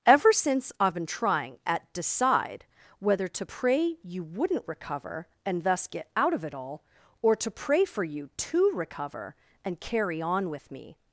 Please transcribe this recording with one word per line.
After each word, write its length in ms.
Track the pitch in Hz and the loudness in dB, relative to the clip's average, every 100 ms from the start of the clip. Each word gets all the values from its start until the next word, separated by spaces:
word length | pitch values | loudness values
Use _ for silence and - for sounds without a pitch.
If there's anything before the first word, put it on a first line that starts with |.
Ever 280 | - 294 440 | 8 8 8
since 380 | 427 294 269 - - | 4 0 -2 -4 0
I've 160 | 190 | 0
been 100 | 170 | 0
trying 540 | 165 - 220 160 127 127 | -8 -4 0 0 -2 -8
at 280 | - 170 _ | -4 -4 _
decide 720 | - 160 - 254 170 - 101 - _ - _ | -10 -6 0 2 2 0 -10 -16 _ -20 _
whether 300 | 202 190 185 | 0 0 -2
to 180 | - | -6
pray 540 | 185 - 247 269 339 330 | -10 -2 0 2 0 -4
you 200 | 175 180 | -8 -8
wouldn't 440 | 160 180 339 339 - | -8 -4 0 0 -4
recover 600 | 160 - 143 165 165 170 _ | -10 -6 -8 -6 -10 -10 _
and 200 | - 180 | -4 0
thus 240 | 175 180 - | 0 0 -2
get 200 | 165 - | -10 -6
out 180 | 208 302 | 0 0
of 120 | 330 | 0
it 100 | 156 | -6
all, 300 | 135 131 151 _ _ _ _ | -8 -12 -14 _ _ _ _
or 140 | 226 | 2
to 160 | 220 226 | 2 -2
pray 340 | - - 302 | -8 2 2
for 200 | 392 - | 2 0
you 240 | 170 147 143 - | -4 -6 -10 -10
to 340 | - 330 392 | -2 4 4
recover, 600 | 269 160 - 147 113 98 - _ _ | 2 -6 -6 -8 -8 -12 -14 _ _
and 160 | 196 170 | -8 -8
carry 400 | - 233 196 160 | -4 -2 0 -2
on 280 | 165 185 185 | 0 0 -2
with 220 | 147 - | -6 -10
me." 280 | 135 113 - _ | -14 -14 -20 _